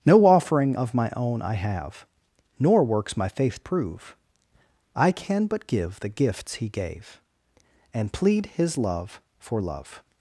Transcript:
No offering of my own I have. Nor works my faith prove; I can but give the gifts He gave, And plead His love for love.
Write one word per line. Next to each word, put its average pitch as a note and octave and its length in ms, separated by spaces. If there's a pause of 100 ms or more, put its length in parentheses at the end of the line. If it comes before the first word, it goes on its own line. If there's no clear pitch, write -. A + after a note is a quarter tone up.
No G#3 200
offering D#3 500
of B2 200
my A#2 220
own A#2+ 240
I G#2+ 140
have. F#2 500 (540)
Nor F3 240
works A2 340
my G2 120
faith C3 320
prove; A2 560 (800)
I E3+ 160
can G3+ 360
but - 200
give F#2+ 320
the G#2 100
gifts - 460
He A2+ 140
gave, F2 520 (720)
And G#2+ 200
plead G#3 340
His E3+ 300
love F#2 440 (160)
for - 240
love. D2 400 (200)